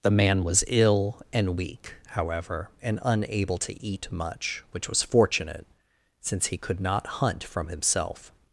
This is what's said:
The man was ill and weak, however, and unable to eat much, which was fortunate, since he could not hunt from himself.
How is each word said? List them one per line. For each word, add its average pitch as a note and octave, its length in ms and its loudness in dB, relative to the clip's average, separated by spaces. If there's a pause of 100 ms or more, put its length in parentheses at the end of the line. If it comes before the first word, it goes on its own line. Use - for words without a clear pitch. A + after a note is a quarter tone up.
The G2+ 80 4
man G2 320 4
was E2+ 240 2
ill G#2 540 4 (100)
and F#2 280 0
weak, - 380 -8 (140)
however, E2 600 -4 (140)
and A2 200 -2
unable G#2 540 2
to - 260 -10
eat G2 280 -6
much, - 640 -6
which - 160 -8
was - 160 0
fortunate, E2+ 640 2 (520)
since - 280 -2
he F#2 100 -4
could F#2+ 220 -4
not F#2 260 0
hunt F#2 380 -2
from D#2+ 240 -4
himself. - 640 -4 (200)